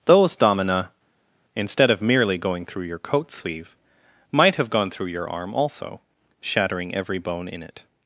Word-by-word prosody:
Those 190 -2 +7
domina, 95 -3 +2 0.7
instead 110 +5 +3
of 110 -3 +2
merely 110 -5 +3
going 90 -1 -4
through 95 0 -9
your 85 -1 -9
coat 145 +2 -2
sleeve, 80 0 -9 0.5
might 165 +6 +6
have 145 -7 -2
gone 105 -4 +1
through 95 - -7
your 85 0 -6
arm 90 +4 -8
also, 145 +2 -4 0.4
shattering 90 -2 -1
every 95 -1 -4
bone 90 +1 -7
in 85 - -11
it. 80 - -18
95 Hz, 165 wpm, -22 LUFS, 90-120 Hz, 0.7 s, Those